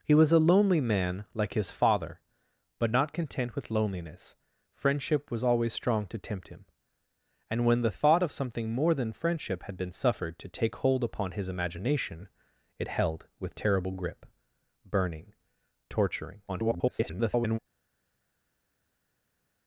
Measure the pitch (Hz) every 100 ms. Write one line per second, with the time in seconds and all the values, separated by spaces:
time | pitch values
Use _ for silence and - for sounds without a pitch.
0 | - 151 151 160 160 190 208 170 120 101
1 | 90 92 104 107 107 113 101 - 120 104
2 | 80 80 _ _ _ _ _ _ 113 120
3 | 151 - 160 - 120 - - 110 107 92
4 | 82 71 - _ _ _ _ _ 139 143
5 | - 147 - 117 123 120 113 - - 110
6 | 101 104 - 98 - - - _ _ _
7 | _ _ _ _ _ 117 120 120 117 -
8 | 147 170 175 - 127 117 110 117 160 147
9 | 113 - 165 170 - 92 - 92 90 -
10 | - - 82 - 82 - 113 - 135 131
11 | 120 - 95 95 92 92 87 87 107 143
12 | - 82 101 _ _ _ _ _ - -
13 | 90 80 - _ 90 - 107 95 90 95
14 | 87 - - _ _ _ _ _ 95 98
15 | 92 78 - _ _ _ _ _ _ -
16 | 98 - 78 - - 92 110 127 127 -
17 | - 95 113 123 110 113 _ _ _ _
18 | _ _ _ _ _ _ _ _ _ _
19 | _ _ _ _ _ _